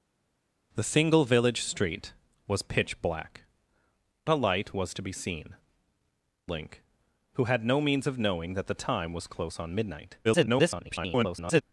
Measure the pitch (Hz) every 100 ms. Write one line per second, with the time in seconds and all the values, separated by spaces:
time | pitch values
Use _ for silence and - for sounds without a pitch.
0 | _ _ _ _ _ _ _ - - 151
1 | 160 160 123 120 120 117 - - 92 -
2 | - - _ _ - 98 - - 104 -
3 | 90 80 80 - _ _ _ _ _ _
4 | _ _ - 156 107 92 104 98 90 -
5 | 98 - - 82 - - _ _ _ _
6 | _ _ _ _ - 82 - - _ _
7 | _ _ _ - 117 127 113 139 147 139
8 | 143 127 107 87 85 92 - - - 117
9 | 85 85 - - 82 - 85 95 107 76
10 | - - 110 113 165 233 170 87 - -
11 | 92 123 101 87 87 160 _